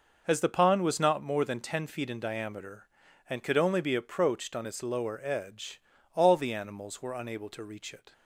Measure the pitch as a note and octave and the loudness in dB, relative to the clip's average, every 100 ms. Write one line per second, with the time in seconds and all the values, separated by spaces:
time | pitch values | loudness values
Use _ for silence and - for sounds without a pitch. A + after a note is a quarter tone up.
0 | _ _ - D#3+ E3+ - F3+ G3 E3+ D3 | _ _ -2 2 2 4 6 6 2 4
1 | D#3 D3 C#3+ C#3+ C3+ A#2+ - D#3+ D#3 - | 2 2 0 0 0 -2 -4 -4 -4 -4
2 | B2+ A#2 A2+ A2 A2 G2+ F#2+ G#2 _ _ | -4 -4 -4 -4 -4 -8 -12 -16 _ _
3 | _ _ _ B2 - C#3 F3+ F#3+ D3 B2 | _ _ _ -6 2 4 4 2 2 0
4 | - - E3 A2+ - A#2+ A2+ - B2 B2 | -2 2 2 2 -6 -8 -8 -8 -4 -2
5 | A#2 A2 C3+ C3 F#2+ G#2+ - - _ _ | -2 -4 -4 -4 -6 -14 -14 -14 _ _
6 | _ - F3+ E3+ C3 A2 G2+ G2+ G2+ - | _ 6 6 6 2 -2 -6 -10 -10 -8
7 | B2+ B2+ A#2 A2 G#2 - G#2+ G#2+ - A2 | -8 -6 -6 -8 -8 -10 -12 -12 -14 -16
8 | - _ | -20 _